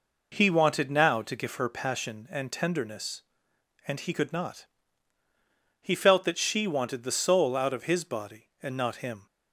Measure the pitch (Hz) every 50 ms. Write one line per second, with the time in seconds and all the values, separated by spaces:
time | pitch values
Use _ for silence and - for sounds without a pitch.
0 | _ _ _ _ _ _ - - 208 196 170 165 156 151 - - 143 131 143 147
1 | 156 156 123 113 107 - 135 117 - 120 - - 131 - - - - 131 127 -
2 | - 127 110 107 110 - - 143 135 127 - - - 170 180 160 120 107 107 98
3 | - - - - _ _ _ _ _ _ _ _ _ _ _ _ _ - 139 139
4 | - 185 160 - 147 123 - 170 180 131 - - - _ _ _ _ _ _ _
5 | _ _ _ _ _ _ _ _ _ _ _ _ _ _ _ _ _ - 180 -
6 | - 196 190 185 190 175 170 - - - - 214 214 196 147 135 123 117 135 120
7 | 117 127 - - - - 180 190 160 127 127 135 131 135 131 117 - 156 170 180
8 | 156 _ 123 110 104 101 107 110 _ _ _ _ - 139 131 131 123 117 113 -
9 | - 127 113 101 95 _ _ _ _ _